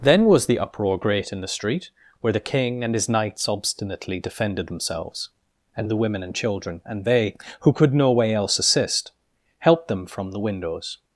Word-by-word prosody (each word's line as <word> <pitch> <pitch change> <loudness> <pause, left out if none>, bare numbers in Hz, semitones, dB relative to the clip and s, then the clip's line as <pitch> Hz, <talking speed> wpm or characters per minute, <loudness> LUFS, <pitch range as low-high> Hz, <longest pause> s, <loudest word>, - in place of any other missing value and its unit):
Then 160 +11 +7
was 210 - +6
the 120 - +2
uproar 95 -2 -2
great 100 +1 -1
in 95 - -7
the 95 - -8
street, - - -3 0.3
where 115 - +1
the 110 - 0
king 125 +1 -2
and 115 0 -1
his 110 -1 0
knights 110 -3 0
obstinately 100 -2 -4
defended 95 -6 -4
themselves; 85 -1 -6 0.4
and 110 -1 -5
the 110 - 0
women 105 -4 -1
and 90 - -11
children, 90 -4 -4
and 105 -4 -8
they 115 -3 +2 0.3
who 150 - +6
could 150 -3 +4
no 135 -3 +5
way 115 -3 +3
else 100 -2 +2
assist, - - +3 0.5
helped 165 0 +5
them 95 -1 -4
from 95 +1 -9
the 100 - -8
windows. 100 -6 -5
105 Hz, 190 wpm, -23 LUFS, 95-120 Hz, 0.5 s, Then